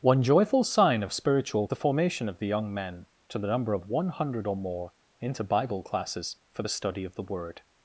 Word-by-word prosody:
One 130 Hz, 0 st, +6 dB
joyful 210 Hz, -, +6 dB
sign 160 Hz, -, +5 dB
of 100 Hz, -, -5 dB
spiritual 135 Hz, -7 st, +1 dB
the -, -, -2 dB
formation 150 Hz, -4 st, +1 dB
of 90 Hz, -3 st, -8 dB
the 105 Hz, -, -3 dB
young 105 Hz, 0 st, -1 dB
men, 95 Hz, -2 st, -7 dB, 0.2 s
to 120 Hz, -, -4 dB
the 100 Hz, 0 st, -3 dB
number 120 Hz, -1 st, 0 dB
of 100 Hz, 0 st, -3 dB
one 160 Hz, -, 0 dB
hundred 125 Hz, -, -3 dB
or 100 Hz, -, 0 dB
more, 90 Hz, -2 st, -6 dB, 0.3 s
into 120 Hz, -1 st, -4 dB
Bible 105 Hz, -1 st, 0 dB
classes -, -, -4 dB, 0.2 s
for -, -, -5 dB
the -, -, -2 dB
study 95 Hz, -1 st, -3 dB
of 90 Hz, -, -13 dB
the -, -, -6 dB
Word. 85 Hz, -4 st, -8 dB
105 Hz, 215 wpm, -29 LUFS, 95-135 Hz, 0.3 s, One